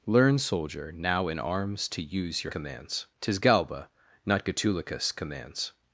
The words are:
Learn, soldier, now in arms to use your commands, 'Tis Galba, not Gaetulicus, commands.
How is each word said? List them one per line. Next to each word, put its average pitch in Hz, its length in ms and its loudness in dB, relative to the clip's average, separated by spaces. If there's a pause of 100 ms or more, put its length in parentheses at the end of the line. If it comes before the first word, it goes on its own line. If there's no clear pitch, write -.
Learn, 131 320 6
soldier, 78 520 -4
now 90 360 0
in 80 100 -2
arms 98 520 -2
to - 120 -6
use 82 420 -4
your - 100 -6
commands, - 580 -8 (140)
'Tis 101 180 -2
Galba, 90 520 4 (360)
not 101 220 2
Gaetulicus, - 680 0
commands. 71 580 -8 (220)